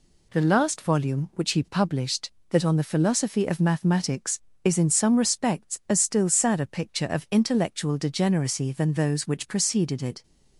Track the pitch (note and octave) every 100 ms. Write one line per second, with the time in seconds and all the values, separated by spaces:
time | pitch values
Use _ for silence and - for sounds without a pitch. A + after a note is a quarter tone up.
0 | _ _ _ E3 D#3 G#3 D#4 - - D#3
1 | C3+ C3+ E3 - F3 D#3+ - F3+ G3 C3+
2 | C3 - - _ _ E3+ E3 D#3 D3+ D3+
3 | F3 A#3+ A#3+ G#3 G3 E3+ E3+ E3 F3+ F3+
4 | F3+ C3+ - - - - F#3 F3 E3 -
5 | A3 A#3+ A#3+ - B3 D#3+ _ - - G3+
6 | - A3 F#3 - A#3+ F#3+ C#3 - E3 -
7 | D3 E3 - G#3+ A3 A#3+ E3+ - D3+ D3
8 | D3+ C#3+ F#3+ F3+ C3+ - C3+ C3+ D#3 D3+
9 | D3 D3 - C#3+ - G3+ - A3 D3+ C3
10 | B2+ - _ _ _